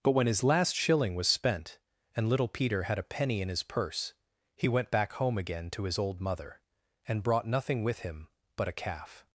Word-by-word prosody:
But 135 - +6
when 130 -2 +4
his 110 -3 +3
last 160 +7 +5
shilling 140 - +3
was 90 0 0
spent, - - +2 0.4
and 115 -1 0
Little 130 +1 +3
Peter 110 -6 -1
had 105 +2 -1
a 95 - -3
penny 120 -1 -1
in 95 - -3
his 90 -3 -1
purse, - - -3 0.4
he - - +1
went 125 -2 +1
back 105 -2 +2
home 125 -4 0
again 85 -2 -5
to 105 - -5
his 95 0 -1
old 95 -3 -2
mother, 95 -3 -6 0.5
and 110 -2 -2
brought 115 +1 +2
nothing 130 0 0
with 115 +1 -1
him 80 -2 -10 0.3
but - - -1
a - - -4
calf. - - -8
110 Hz, 210 wpm, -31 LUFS, 95-125 Hz, 0.5 s, But